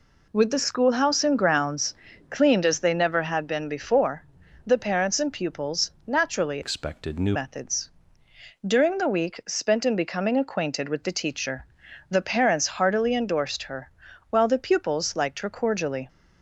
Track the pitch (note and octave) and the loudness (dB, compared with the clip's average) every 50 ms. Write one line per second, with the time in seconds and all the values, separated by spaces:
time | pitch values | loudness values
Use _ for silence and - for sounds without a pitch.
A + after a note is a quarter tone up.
0 | _ _ _ _ _ _ - G#3+ A3+ A3 C4+ C#4 - - - B3+ B3 B3+ A#3 A#3+ | _ _ _ _ _ _ 2 2 2 4 2 -2 -2 -2 0 4 4 4 4 4
1 | C#4 C#4+ D4 - - D4 C#4+ B3 G3 E3+ D#3 D3 C#3+ C#3+ D3 C#3+ - - - - | 2 2 2 2 2 2 2 4 4 4 4 2 2 0 -4 -4 -6 -6 -8 -12
2 | - - - - - _ - - C#4+ D4 B3+ F#3+ E3+ E3 D#3+ - - F3 E3+ E3+ | -20 -20 -20 -20 -16 _ 0 4 6 6 6 6 4 2 0 2 0 0 2 2
3 | F3 E3+ E3 E3 D#3+ D#3+ E3 D#3+ D#3 D3+ D#3+ D3+ D#3 D3 D3 C#3+ - - A#3 C#4 | 2 2 2 0 -2 0 -2 -4 -2 -2 -6 -6 -4 -6 -8 -8 -2 2 2 4
4 | A3+ C#3 C#3 D#3 - - _ - - - - - - G#3 B3 A#3 - G#3 G3 F3+ | 4 2 -2 -8 -16 -20 _ -20 -20 -20 -20 -16 0 0 0 0 2 0 0 0
5 | F#3 G3 G3 - D4 D4 - - F#3 E3 - - D3 C#3+ D#3+ - - - - _ | 0 0 0 -2 -2 -2 -2 -4 -6 -6 -4 -4 -6 -4 -2 -4 -4 -4 -6 _
6 | _ - B3+ D#4 E4 - - G#3 E3+ D3 C#3+ C#3+ - - - - - D2+ D2+ _ | _ -2 0 0 0 0 -2 -2 -2 -2 -2 -6 -6 -8 -8 -6 -6 -8 -8 _
7 | - D#2+ D2+ D#2+ F#2 G2+ G2+ - - - - - - - - - - - _ - | -8 -6 -2 0 0 2 2 0 -2 -6 -10 -12 -6 -4 -4 -4 -4 -8 _ -20
8 | _ _ _ _ _ _ _ - - - - _ - F#3+ G#3+ A#3+ D4 E4+ F#4+ G4 | _ _ _ _ _ _ _ -20 -20 -20 -18 _ -2 2 4 4 4 4 2 0
9 | F#4 C#4+ G3+ E3+ E3 F3 - - _ - - - - - G#3+ A#3 A#3+ B3+ A3 F#3 | 0 0 0 0 -2 -2 -6 -12 _ -8 -8 -4 0 2 0 2 2 0 0 0
10 | E3 - - F3+ F#3+ G#3+ A#3+ C4+ C#4 C4+ - F#3+ E3 D3 C3+ - C#3 C#3+ D3+ D3+ | -2 -2 -2 -2 0 2 2 0 0 0 -2 -2 -2 -2 -4 -6 -4 -4 -4 -4
11 | _ F#3 F3+ - - D3+ C3+ - - C3 C3 C3 - _ _ _ - - - - | _ -6 -6 -4 -6 -6 -6 -4 -6 -6 -6 -8 -12 _ _ _ -20 -20 -20 -20
12 | - _ F#3 F#3+ F#3 - - A3+ B3+ A3+ F3 D3+ - - - - F#3 F#3+ G3+ A3 | -10 _ -2 -2 -2 0 0 2 4 4 2 2 0 -4 -2 0 0 2 2 2
13 | A3+ A#3+ A#3+ A#3+ A#3 G3+ F3 D3+ C#3+ C3+ - - - - C3+ C3 C3 - _ _ | 0 0 0 0 0 0 0 -2 -2 -2 -6 -10 -10 -10 -12 -12 -12 -16 _ _
14 | - - - - _ _ - A3 A3+ A3+ C4 B3+ - - F#4 F4+ - F3 D3 - | -20 -20 -20 -20 _ _ 2 2 4 4 2 0 2 2 0 2 2 0 -2 0
15 | F3 - - D#3+ C#3+ C#3 - - - G#3 - - A#3+ A3+ A3 F#3 E3+ C#3+ C3+ C3 | -2 -4 -2 -2 -2 -2 -2 -6 -8 -8 -6 -2 -2 -2 0 0 -2 -4 -4 -6
16 | C3 - _ _ _ _ _ _ | -8 -10 _ _ _ _ _ _